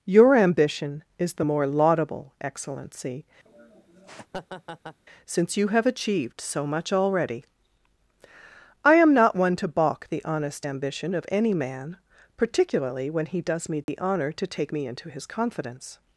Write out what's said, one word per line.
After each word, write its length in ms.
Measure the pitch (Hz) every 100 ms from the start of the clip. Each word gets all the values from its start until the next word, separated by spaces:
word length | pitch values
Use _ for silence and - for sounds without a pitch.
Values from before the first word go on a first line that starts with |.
"Your 300 | - 202 247
ambition 680 | 269 185 160 151 - 147 147 _ -
is 160 | 175
the 100 | -
more 240 | 151 147 139
laudable, 640 | 147 151 160 151 92 - _
Excellency, 840 | 139 - - 135 131 - 139 127 - _ _ - - _ _ _ - - - 190 - 185 - 165 160 - _ -
since 320 | - - 175 -
you 120 | 202
have 180 | 226 240
achieved 560 | 254 - 196 113 -
so 240 | - 151 147
much 260 | 156 -
already. 540 | 196 196 185 135 117 _ _ _ _ _ _ _ _ _ - - - - _
I 120 | 285 330
am 180 | 320
not 220 | 262 226 -
one 200 | 180 180
to 120 | 190
balk 400 | 170 156 - -
the 140 | 160 -
honest 400 | 156 143 -
ambition 500 | 143 135 139 - 156
of 140 | 180 -
any 240 | 202 226
man, 440 | 180 131 131 143 180 _ _ _
particularly 760 | - 233 - 359 185 131 131 135
when 160 | 160 156
he 160 | 180
does 260 | 170 165 -
me 100 | 151
the 200 | 143 -
honor 320 | 185 190 143
to 140 | 160 190
take 280 | - 151
me 140 | 151 131
into 240 | 127 165
his 160 | 139 -
confidence. 720 | - 233 202 139 127 - - _